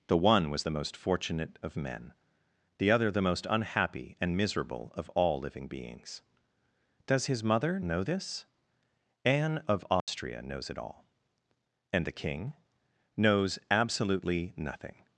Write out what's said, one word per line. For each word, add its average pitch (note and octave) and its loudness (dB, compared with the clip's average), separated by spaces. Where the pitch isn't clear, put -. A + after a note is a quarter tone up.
"The F#2 4
one F2+ 6
was D2 -4
the E2 -2
most D2 -6
fortunate E2+ -2
of D#2+ -8
men: A#1+ -8
the G2 4
other A2+ 4
the G2+ 2
most F2+ 2
unhappy G2+ -2
and F2 0
miserable C2 -4
of F#2 -8
all E2+ 0
living C2+ -10
beings." A#1+ -14
"Does C3+ 2
his A#2+ -2
mother C3 2
know F2 0
this?" - -6
"Anne D3 2
of G2+ 2
Austria B1 0
knows C2+ -8
it - -8
all." - -12
"And F2 2
the D2+ -4
king?" E2 -6
"Knows G2+ 4
absolutely F#2+ 0
nothing." - -8